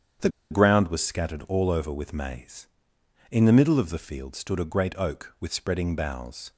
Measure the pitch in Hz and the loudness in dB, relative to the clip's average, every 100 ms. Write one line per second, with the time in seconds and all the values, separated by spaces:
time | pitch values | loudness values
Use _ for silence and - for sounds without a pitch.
0 | _ _ 202 - _ 87 101 104 90 82 | _ _ -4 -4 _ 4 6 6 4 -2
1 | - - 82 78 - 95 92 82 76 71 | -4 -4 -4 -6 -4 -2 0 0 -4 -8
2 | 73 78 67 64 - - - _ _ _ | -8 -8 -8 -10 -16 -20 -20 _ _ _
3 | _ _ _ 117 113 123 143 147 82 82 | _ _ _ 2 6 8 6 2 0 -8
4 | - 69 67 - - 90 80 98 95 95 | -8 -12 -12 -12 -6 -4 -2 -2 -2 -4
5 | 90 76 - _ 90 - - 90 87 82 | -6 -6 -16 _ -10 -8 -4 -2 -2 -4
6 | 76 64 62 - - | -6 -8 -12 -16 -18